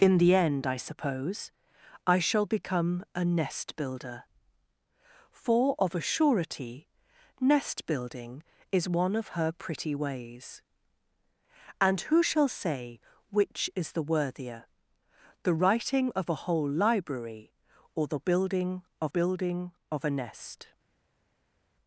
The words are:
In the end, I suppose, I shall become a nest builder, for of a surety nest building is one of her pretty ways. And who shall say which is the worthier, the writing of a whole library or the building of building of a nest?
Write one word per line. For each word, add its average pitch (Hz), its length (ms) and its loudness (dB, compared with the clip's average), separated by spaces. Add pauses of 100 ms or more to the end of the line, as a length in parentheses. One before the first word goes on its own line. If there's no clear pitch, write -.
In 190 160 8
the 175 160 8
end, 151 320 2
I 131 120 0
suppose, 139 720 -6 (560)
I 180 100 6
shall 208 300 2
become 180 640 0
a 180 100 -2
nest 170 520 -2
builder, 131 480 -6 (1040)
for 247 480 0
of 180 160 0
a 170 80 -2
surety 165 880 0 (520)
nest 277 460 2
building 123 560 -4 (300)
is 175 180 0
one 180 260 2
of 220 220 -6
her 160 140 2
pretty 160 420 -6
ways. 127 720 -8 (1160)
And 190 220 2
who 330 220 4
shall 302 240 2
say 123 520 -6 (300)
which - 460 -2
is 170 160 -4
the 170 100 -2
worthier, 135 640 -4 (760)
the 175 100 2
writing 233 600 2
of 185 140 -2
a 165 200 -2
whole 156 200 2
library 143 840 -2 (420)
or 151 140 0
the 143 120 -4
building 180 600 0 (180)
of 156 140 -2
building 175 640 0 (180)
of 147 140 -4
a 147 80 0
nest? - 640 -6 (1120)